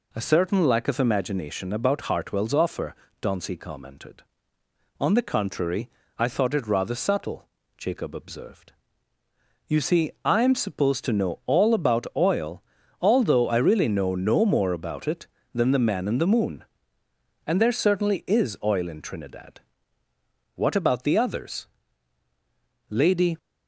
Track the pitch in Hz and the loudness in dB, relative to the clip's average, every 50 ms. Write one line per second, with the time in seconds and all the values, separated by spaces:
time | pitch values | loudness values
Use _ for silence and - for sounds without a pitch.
0 | _ _ _ 117 - - 156 165 185 - 202 190 175 139 117 117 - - 123 - | _ _ _ -8 2 4 4 4 4 4 2 2 4 4 4 2 0 -2 0 2
1 | 131 120 110 101 92 - 95 95 78 73 - - 98 92 101 113 117 127 139 - | 2 2 2 2 0 -2 -4 -4 -4 -6 -8 -8 -6 -6 -4 0 0 0 0 0
2 | - - 92 87 82 - - 98 107 113 135 147 170 165 - - 82 73 - _ | -2 -2 -2 -2 -2 -4 -2 -2 -2 0 0 0 0 0 -2 -6 -8 -8 -8 _
3 | _ _ _ _ - 104 98 92 - - 92 82 - 87 78 69 67 67 69 - | _ _ _ _ -4 -4 -4 -4 -4 -8 -8 -8 -8 -12 -12 -12 -12 -16 -18 -18
4 | - - - - _ _ _ _ _ _ _ _ _ _ _ _ _ _ _ _ | -20 -20 -20 -20 _ _ _ _ _ _ _ _ _ _ _ _ _ _ _ _
5 | 143 156 202 240 233 - - 113 101 98 - - 90 85 87 101 120 - _ _ | 0 2 2 2 0 0 -2 -2 -2 -2 -4 -4 -4 -2 -2 -4 -6 -8 _ _
6 | _ _ _ - 117 123 - - 135 123 139 147 117 107 104 95 95 101 120 - | _ _ _ -2 -2 -2 0 -2 -2 0 0 -2 0 0 0 0 0 -2 -4 -4
7 | - - 202 196 - - 78 - _ _ _ _ _ _ _ _ - 95 87 - | -2 -2 -2 -2 -4 -6 -10 -10 _ _ _ _ _ _ _ _ -8 -6 -6 -6
8 | 85 73 76 78 78 85 - 76 62 57 - _ _ - _ _ _ _ _ _ | -8 -8 -8 -12 -12 -12 -14 -14 -14 -14 -16 _ _ -20 _ _ _ _ _ _
9 | _ _ _ _ _ _ _ _ _ _ _ _ _ _ 156 151 - - 180 170 | _ _ _ _ _ _ _ _ _ _ _ _ _ _ -2 0 2 2 2 2
10 | 160 - - _ _ 135 170 214 240 262 262 - - 180 - - 143 135 135 - | 2 -2 -6 _ _ 0 2 4 4 2 2 0 -2 -8 -2 0 2 2 2 0
11 | - - 110 101 95 90 85 - _ - 135 170 208 226 233 196 151 131 117 120 | -2 0 0 2 0 0 -2 -4 _ 0 2 2 4 2 2 2 2 0 0 0
12 | 117 - _ 135 165 196 160 98 78 78 87 - _ _ _ _ _ _ _ _ | -2 -4 _ 0 0 2 0 -2 -4 -6 -8 -12 _ _ _ _ _ _ _ _
13 | 175 196 240 269 233 165 139 123 123 95 117 120 131 170 226 214 160 117 104 98 | 2 2 4 4 4 4 4 4 4 2 2 2 4 4 4 2 2 2 2 0
14 | 95 92 92 92 92 104 117 156 226 214 151 113 98 92 90 82 85 87 76 71 | 0 0 0 0 0 2 2 2 4 2 2 2 2 0 0 -2 -4 -6 -6 -4
15 | - 147 175 _ - _ _ _ _ _ _ 117 120 127 139 135 120 110 101 92 | -4 -4 -6 _ -10 _ _ _ _ _ _ 0 2 2 2 2 2 0 0 0
16 | 90 101 113 131 165 190 214 240 185 98 76 69 - _ _ _ _ _ _ _ | -2 -2 0 0 2 2 2 2 0 -2 -6 -12 -16 _ _ _ _ _ _ _
17 | _ _ _ _ _ _ _ _ _ - 170 190 220 240 233 - - 208 202 180 | _ _ _ _ _ _ _ _ _ -4 0 2 2 0 0 0 0 0 2 2
18 | 208 208 202 - _ - 196 240 170 113 101 - - 107 101 92 87 87 78 76 | 0 -2 -2 -2 _ 0 2 2 2 0 -4 -2 0 0 2 2 0 -2 -6 -10
19 | - - - 82 76 65 64 60 - - _ - _ _ _ _ _ _ _ _ | -10 -10 -10 -10 -10 -12 -14 -16 -18 -18 _ -20 _ _ _ _ _ _ _ _
20 | _ _ _ _ _ _ _ _ _ _ _ - 101 139 - 202 165 151 127 120 | _ _ _ _ _ _ _ _ _ _ _ 0 0 2 2 2 2 2 0 2
21 | _ 143 160 208 247 220 120 76 60 - - - - _ _ _ _ _ _ _ | _ 0 2 2 0 0 -4 -8 -8 -10 -14 -14 -14 _ _ _ _ _ _ _
22 | _ _ _ _ _ _ _ _ _ _ _ _ _ _ _ _ _ _ 104 110 | _ _ _ _ _ _ _ _ _ _ _ _ _ _ _ _ _ _ 0 2
23 | 147 175 190 170 180 175 165 - _ _ _ _ _ | 2 2 4 2 0 0 -2 -4 _ _ _ _ _